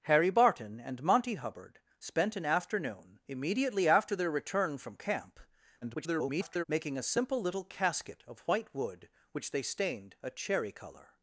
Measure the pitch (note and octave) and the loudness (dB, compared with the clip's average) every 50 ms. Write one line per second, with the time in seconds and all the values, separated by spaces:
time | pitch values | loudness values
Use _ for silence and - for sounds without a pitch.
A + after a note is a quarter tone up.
0 | - - D3+ D3+ E3+ F#3 F3+ A#3 A#3+ A#3 - - A2+ G#2 G#2+ A#2 A#2+ C3+ B2+ B2 | 4 6 6 6 6 6 6 6 6 6 6 2 -8 -10 -10 -10 -8 -8 -6 -2
1 | C3+ E3+ G#3 B3 A#3 B3+ A3 D3 B2 A2+ - F#2+ F#2 F#2 _ - _ _ _ _ | 4 4 4 4 4 0 -6 -4 -4 -6 -6 -8 -14 -14 _ -20 _ _ _ _
2 | - - _ D#3+ F3+ G#3+ - G3 E3 D3 D#3 F3+ F3+ - - G3+ D#3+ B2 G2+ F#2 | -14 -2 _ 0 0 2 0 -4 0 2 2 2 2 0 -4 -2 -2 -4 -6 -8
3 | F2 F2+ G2 - _ - C#3 B2+ C3+ D#3+ G#3 B3+ C4+ C4 G#3 G3 F#3 D#3 D#3+ G3+ | -14 -20 -20 -20 _ -8 -6 -4 -2 0 0 2 0 0 2 4 6 8 8 6
4 | G#3+ - G#3 F3+ F3+ E3+ D3 C#3+ - - - G3 F#3+ E3 C#3+ C3 - A#2 G#2 - | 6 2 -2 0 0 0 0 0 -2 0 0 0 0 0 -2 -6 -8 -12 -14 -8
5 | - G3+ G3+ - - - _ - - _ _ _ _ - _ _ A#2+ A#2 A2 D#3 | -4 -4 -4 -4 -4 -10 _ -20 -20 _ _ _ _ -20 _ _ -12 -8 -6 -6
6 | - D#3+ E3 D#3+ D3+ C3+ C3+ E3+ F#3 - - F3+ E3+ - D3+ D#3+ - D3+ C3+ C3 | -4 -2 0 0 0 0 -2 -2 -4 -2 -4 -4 -2 0 -2 -2 -2 -2 -4 -4
7 | A#2 - - A#3 B3+ - C4+ B3+ G3 F3+ F3+ G3 F#3 - - - G3 F3+ D3+ - | -2 0 0 0 0 0 -2 -2 0 -2 -2 -2 -8 -8 -4 0 0 0 0 -2
8 | - - F#2 _ - - A#2+ - - - F3+ A3+ A3 - - C3+ B2+ G#2 F2+ F2+ | -6 -8 -14 _ -14 -16 -16 -8 0 0 0 0 0 -6 -4 -4 -2 -2 -4 -10
9 | - - _ _ _ _ _ D3+ - - - C#3+ B2+ - - - G3 F3+ C3+ G#2 | -18 -20 _ _ _ _ _ -8 -6 -4 -4 -4 -4 -4 -2 0 0 0 -2 -4
10 | G2 G2 - _ - B2+ - - - - G3 E3+ A#2 G2+ - - G#2+ D#2 C#2 C#2+ | -10 -16 -18 _ -10 -10 -8 -8 -4 -2 0 0 0 -4 -6 -10 -14 -14 -16 -18
11 | - - _ _ | -20 -20 _ _